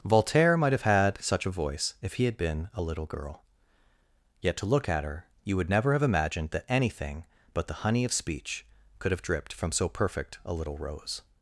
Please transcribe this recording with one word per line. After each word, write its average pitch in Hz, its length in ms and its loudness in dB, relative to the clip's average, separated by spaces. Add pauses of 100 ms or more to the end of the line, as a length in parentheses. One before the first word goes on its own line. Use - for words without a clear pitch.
Voltaire 151 540 6
might 147 140 4
have 131 100 0
had 98 400 4
such - 240 -2
a 95 60 -2
voice 76 500 -4
if 107 140 -6
he 123 80 0
had 120 120 0
been 80 380 -2
a - 80 -6
little 80 260 -4
girl. 73 380 -10 (960)
Yet 87 180 0
to - 80 -6
look 131 220 2
at 78 160 0
her, 76 240 -8 (160)
you 98 140 0
would 87 120 0
never 110 220 4
have 143 120 2
imagined 80 480 0
that 82 180 -4
anything 82 560 -2 (280)
but 85 140 -2
the - 180 -10
honey 120 200 2
of 120 80 -2
speech - 520 -6 (340)
could 95 120 -2
have 90 100 -2
dripped 80 300 -4
from 82 220 -4
so 90 160 0
perfect - 560 -4
a 90 80 -4
little 78 240 -6
rose. 73 440 -8 (200)